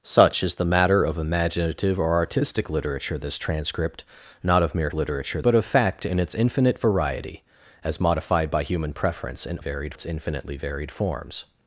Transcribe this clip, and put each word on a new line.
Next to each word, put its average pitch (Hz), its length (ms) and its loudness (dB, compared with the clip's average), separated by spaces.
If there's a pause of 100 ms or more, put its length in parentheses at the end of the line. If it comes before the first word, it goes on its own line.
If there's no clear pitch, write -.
Such - 400 6
is 90 120 0
the 90 100 0
matter 90 380 4
of 78 140 0
imaginative 85 800 0
or 82 140 2
artistic - 560 0
literature 76 480 -4
this 73 200 -4
transcript, - 680 -2 (380)
not 90 220 4
of - 100 0
mere 78 200 0
literature, 76 480 -4
but 120 120 4
of 113 100 4
fact 110 420 0
in 90 120 0
its 90 160 0
infinite 123 460 2
variety, 78 640 -2 (400)
as 80 160 -2
modified 85 500 2
by 76 140 0
human 80 300 -4
preference - 520 -4
in 87 140 -6
varied 73 360 -6
its - 140 -8
infinitely 78 500 -6
varied 71 360 -8
forms. 80 520 -6 (240)